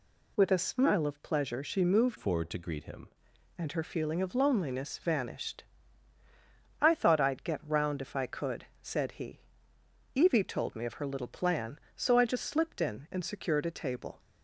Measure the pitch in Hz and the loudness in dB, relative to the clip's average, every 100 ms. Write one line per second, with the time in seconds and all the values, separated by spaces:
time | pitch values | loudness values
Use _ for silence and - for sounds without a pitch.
0 | _ _ _ - 190 185 - - 269 190 | _ _ _ 2 4 4 0 2 4 4
1 | 147 - - 151 139 123 143 196 175 202 | 0 -4 -2 -2 0 -4 -4 0 4 4
2 | 247 - 104 85 80 87 85 76 - - | 2 0 -2 0 -2 -4 -4 -6 -6 -12
3 | - _ _ _ _ - 160 175 - 170 | -14 _ _ _ _ -6 -4 -4 -4 -4
4 | 151 165 185 247 285 240 147 127 143 - | -2 -2 -2 2 2 2 0 -4 -6 -4
5 | 175 151 123 135 - - - - - - | -2 0 -2 -6 -10 -12 -20 -20 -20 -20
6 | - _ - - - - _ - 311 330 | -20 _ -20 -20 -20 -20 _ 2 2 4
7 | 185 156 139 139 - 160 147 151 151 143 | 4 4 2 0 -4 -6 0 0 0 -2
8 | 135 139 127 - 139 120 - _ - 160 | -4 -4 -4 -4 -4 -4 -10 _ -6 -4
9 | 135 - 127 - - _ _ _ _ _ | -4 -6 -10 -10 -20 _ _ _ _ _
10 | _ 254 359 226 185 - 117 110 120 - | _ 2 4 4 2 -2 -4 -2 -6 -4
11 | 143 135 123 - 180 156 113 143 - - | -4 -4 -6 -2 0 0 -4 -10 -18 -6
12 | - 240 240 254 - 320 320 - 143 110 | 2 4 4 -2 -2 -2 -2 -2 -4 -4
13 | 147 185 - 196 - 147 170 - 143 127 | -6 -6 -6 -6 0 0 0 -4 -6 -4
14 | - - _ _ | -8 -12 _ _